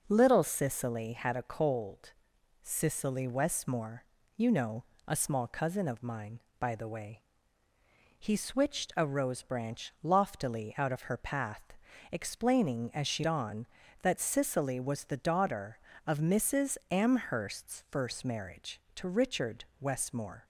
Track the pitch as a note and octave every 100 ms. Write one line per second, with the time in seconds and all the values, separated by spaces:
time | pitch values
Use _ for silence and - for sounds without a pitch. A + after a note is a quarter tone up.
0 | - G#3 B3+ A3+ D3+ - C#3 - B2+ A#2
1 | A2+ A#2+ B2+ B2 - - D#3 B2 G2+ -
2 | - _ _ _ _ _ - - D#3 -
3 | C#3 C3 C3 B2 D#3 - - B2 A2 A#2
4 | _ _ _ - A#3+ F#3 A2+ A2 - _
5 | - D3+ - C3+ A#2+ - D#3+ G3 E3+ A#2
6 | A#2+ A2+ G#2 A#2 _ _ B2 A2 A2+ A2
7 | G#2 A2 _ _ _ _ _ _ _ _
8 | _ _ - G#3 - C4 C#4+ - - -
9 | D3+ C#3 C3 B2 - B2 A2+ A2+ - _
10 | D3+ F#3+ G3 - C3 A2+ G#2+ - C3+ B2+
11 | - B2 - C#3+ A#2 G#2+ - - - -
12 | - F3 - - A#3 B3+ E3+ A#2 A#2 C3+
13 | C#3 - D#3+ D#3+ G#2+ G#2+ A#2 - - -
14 | F#3 E3+ - C#4 C#4+ F3+ C#3 B2+ B2+ C#3+
15 | - C#3+ E3+ E3+ F#3+ A2+ G2+ - - -
16 | - D3 D#3+ G#3 - C#4 C#4 - _ F#3
17 | A3+ B3+ - A#2+ G2 - - - _ C#3+
18 | B2 - B2+ A2+ F#2 - - - _ -
19 | F#3 F#3+ C4 - B2 G#2 - _ C3+ B2+
20 | - A#2+ G#2 F2